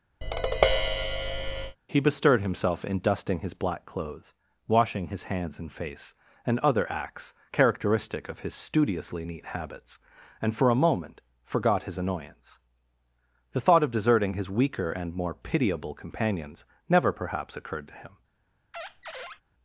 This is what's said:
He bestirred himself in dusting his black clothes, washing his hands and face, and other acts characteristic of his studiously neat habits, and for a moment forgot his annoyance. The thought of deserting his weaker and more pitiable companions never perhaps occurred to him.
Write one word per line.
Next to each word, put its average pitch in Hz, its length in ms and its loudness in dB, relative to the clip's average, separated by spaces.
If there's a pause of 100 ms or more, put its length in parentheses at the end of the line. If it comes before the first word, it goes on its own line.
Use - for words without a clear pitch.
(1900)
He - 80 2
bestirred 139 420 6
himself 92 440 0
in 98 160 -2
dusting 98 400 0
his 90 120 -6
black 87 320 -4
clothes, 76 480 -8 (360)
washing 110 400 2
his 98 160 -6
hands 90 340 -4
and 82 140 -10
face, - 420 -10 (320)
and 120 140 2
other 113 300 2
acts - 440 -8 (160)
characteristic 107 760 2
of 82 120 -10
his - 140 -6
studiously 87 720 -2
neat 82 240 -10
habits, - 540 -10 (420)
and 107 140 0
for 127 140 6
a 120 120 4
moment 107 400 0 (220)
forgot 107 400 2
his 90 160 -6
annoyance. 90 580 -6 (920)
The 135 80 -2
thought 165 240 6
of 127 80 -2
deserting 104 420 4
his 95 160 -4
weaker 98 400 0
and 87 240 -4
more 87 220 -2
pitiable 82 580 -2
companions 85 720 -4 (240)
never 151 220 4
perhaps 87 440 -6
occurred 73 340 -8
to - 40 -20
him. - 240 -18 (1500)